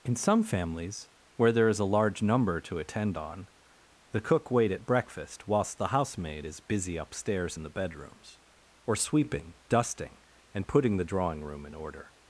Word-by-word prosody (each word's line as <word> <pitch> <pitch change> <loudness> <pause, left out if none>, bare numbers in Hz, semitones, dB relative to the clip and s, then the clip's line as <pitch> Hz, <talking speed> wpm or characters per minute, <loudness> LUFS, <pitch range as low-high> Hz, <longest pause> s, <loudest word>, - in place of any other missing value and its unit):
In 125 -4 0
some 205 - +5
families, 90 - -4 0.2
where 115 0 +6
there 115 -1 +6
is 105 -1 +2
a 100 - +2
large 105 +1 +2
number 105 -6 +3
to - - -7
attend 105 -6 -3
on, 75 -1 -10 0.6
the - - -1
cook 155 -2 +2
wait 115 -5 +4
at 105 +4 -5
breakfast 125 -2 -2
whilst 105 -1 0
the - - -1
housemaid 90 - -2
is 80 -1 -10
busy 90 -5 -3
upstairs 85 +2 -4
in 80 - -10
the 75 - -10
bedrooms, 90 0 -9 0.5
or - - +1
sweeping, 85 - 0
dusting, - - 0 0.4
and 95 -1 -5
putting 125 -9 +4
the 90 - -1
drawing 85 -4 -2
room 75 0 -11
in 75 - -15
order. 80 -3 -13
95 Hz, 175 wpm, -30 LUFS, 80-115 Hz, 0.6 s, where